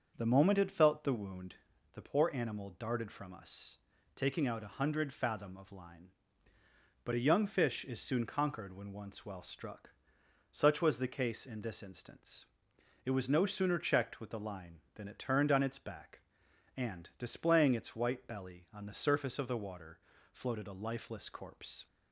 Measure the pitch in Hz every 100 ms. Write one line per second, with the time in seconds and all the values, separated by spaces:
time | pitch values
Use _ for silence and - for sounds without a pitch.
0 | _ - 117 131 175 196 196 - 151 -
1 | 143 120 98 92 92 - _ _ _ -
2 | - 143 165 139 117 107 98 87 113 120
3 | 107 - 92 92 - - - - _ _
4 | _ - 139 165 135 113 104 - 143 151
5 | 147 - 120 98 95 95 95 95 85 85
6 | 92 _ _ _ _ _ _ _ _ _
7 | - 120 131 185 202 - 147 - - 113
8 | - 127 113 - 147 135 98 92 101 101
9 | 101 - 104 92 - - 107 - - _
10 | _ _ _ _ _ - 151 147 160 120
11 | 127 - 123 110 - 110 113 104 98 95
12 | - - - - - _ _ _ _ _
13 | - 131 117 147 196 - 185 175 - 131
14 | 113 - 107 110 104 98 87 82 _ -
15 | 101 - - 135 143 139 135 - - 82
16 | - - _ _ _ _ _ - 120 90
17 | 85 _ 123 - 165 165 143 117 - 113
18 | 120 131 - 107 92 87 87 104 101 -
19 | - 143 135 - 123 120 101 90 80 -
20 | _ - _ - 127 110 104 95 107 117
21 | - 107 - - 92 - - - - _
22 | _